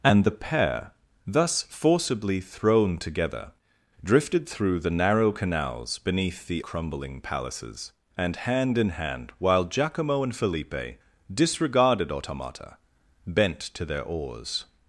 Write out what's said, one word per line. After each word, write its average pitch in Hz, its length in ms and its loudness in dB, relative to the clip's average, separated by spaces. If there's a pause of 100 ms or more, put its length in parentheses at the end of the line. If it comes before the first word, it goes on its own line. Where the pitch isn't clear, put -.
And 101 200 8
the 104 80 6
pair, 85 600 -2 (360)
thus 151 420 0
forcibly 107 720 2
thrown 107 560 4
together, 76 540 -4 (520)
drifted 151 460 2
through 92 300 0
the 85 100 -2
narrow 101 420 4
canals 73 680 -4
beneath 92 480 -2
the 85 160 -4
crumbling 71 600 -8
palaces, 64 720 -8 (260)
and 87 200 -2
hand 127 400 0
in 107 120 4
hand 67 480 -6
while 92 260 4
Giacomo 143 600 -2
and 123 120 -4
Felipe, 71 640 -4 (320)
disregarded 127 800 2
automata, 69 680 -8 (520)
bent 90 320 4
to - 240 -8
their 73 200 -4
oars. 65 600 -6 (240)